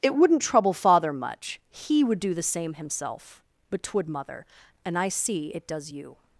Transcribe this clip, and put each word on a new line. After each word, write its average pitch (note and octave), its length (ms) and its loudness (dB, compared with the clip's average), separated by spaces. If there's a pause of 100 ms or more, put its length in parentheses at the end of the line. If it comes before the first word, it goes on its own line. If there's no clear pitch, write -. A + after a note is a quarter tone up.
"It C4+ 140 2
wouldn't D#4 260 6
trouble G3 320 4
father E3+ 400 4
much; B2 460 -10 (100)
he - 340 0
would A3+ 160 2
do F#3+ 140 -2
the E3 100 -4
same E3 300 -4
himself; D3 720 -10 (260)
but F#3+ 140 -6
'twould F3+ 260 -2
mother, C#3 360 -10 (380)
and F3 140 -2
I F#3 120 0
see F3+ 440 -4
it - 160 -10
does D3+ 240 -8
you." C3+ 280 -14 (220)